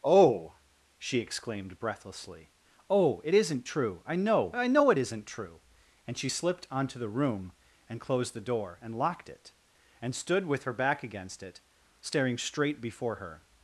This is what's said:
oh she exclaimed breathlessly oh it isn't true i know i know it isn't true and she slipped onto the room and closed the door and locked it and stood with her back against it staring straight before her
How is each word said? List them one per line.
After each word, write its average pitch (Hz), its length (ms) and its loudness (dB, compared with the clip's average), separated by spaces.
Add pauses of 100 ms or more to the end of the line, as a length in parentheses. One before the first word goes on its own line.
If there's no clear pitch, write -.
oh 135 520 6 (420)
she - 220 -2
exclaimed 98 600 -8
breathlessly 95 720 -8 (400)
oh 151 340 4
it 156 100 0
isn't 165 340 2
true 107 400 -2
i 160 100 -4
know 180 380 2
i 247 140 -2
know 285 240 6
it 165 80 4
isn't 113 280 -4
true 85 340 -12 (460)
and 143 120 -8
she 135 120 -4
slipped 175 420 -2
onto 131 300 -4
the 117 100 -4
room 104 440 -2 (360)
and 117 120 -8
closed 127 320 -2
the 113 80 -10
door 98 400 -4
and 113 160 -10
locked 160 320 -2
it - 240 -20 (480)
and 123 140 -4
stood 185 300 0
with 143 200 -2
her 127 80 -4
back 131 300 0
against 101 380 -12
it 95 200 -14 (400)
staring 131 360 0
straight 147 440 -4
before 117 340 -6
her 85 300 -14 (180)